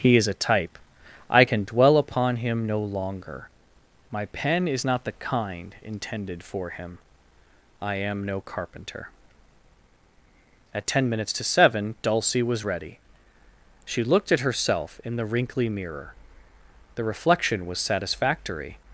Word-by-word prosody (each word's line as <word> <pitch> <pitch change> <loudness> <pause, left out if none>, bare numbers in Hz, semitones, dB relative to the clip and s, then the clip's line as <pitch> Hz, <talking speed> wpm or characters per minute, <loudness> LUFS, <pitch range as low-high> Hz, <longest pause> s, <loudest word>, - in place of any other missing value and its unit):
He 125 -1 +8
is 110 -2 +4
a 100 - -1
type; - - 0 0.5
I 125 +1 +9
can 115 -5 +2
dwell 125 +7 +6
upon 125 -4 +1
him 115 -1 -2
no 105 -1 -1
longer; 95 -2 -7 0.6
my 105 -1 -4
pen 165 - 0
is 130 -2 -1
not 125 -1 0
the - - -6
kind 100 -6 -5
intended 100 -4 -8
for 95 -4 -7
him; 85 0 -12 0.8
I 100 0 -3
am 100 +1 -4
no 100 -1 -4
carpenter. - - -10 1.7
At 105 0 -6
ten 135 -2 +2
minutes 110 -2 -1
to - - -1
seven 105 +1 +5
Dulcie 115 +2 +2
was 120 -3 -2
ready. 105 - -6 0.9
She - - -2
looked - - +2
at - - +5
herself - - 0
in 115 - -6
the 115 -2 -3
wrinkly 120 +1 -1
mirror. 85 -9 -8 0.8
The 115 - -3
reflection 115 - +2
was 90 0 -6
satisfactory. - - -1
110 Hz, 140 wpm, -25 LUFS, 100-120 Hz, 1.7 s, I